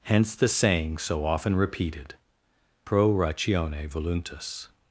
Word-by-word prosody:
Hence 110 0 +3
the 125 +3 +3
saying 85 -9 +2
so 75 -1 -3
often 80 +5 0
repeated, 95 -4 -3 0.7
"Pro 105 +1 +4
ratione 80 -4 -1
voluntas. 85 +3 -6
85 Hz, 110 wpm, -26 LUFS, 80-105 Hz, 0.7 s, Pro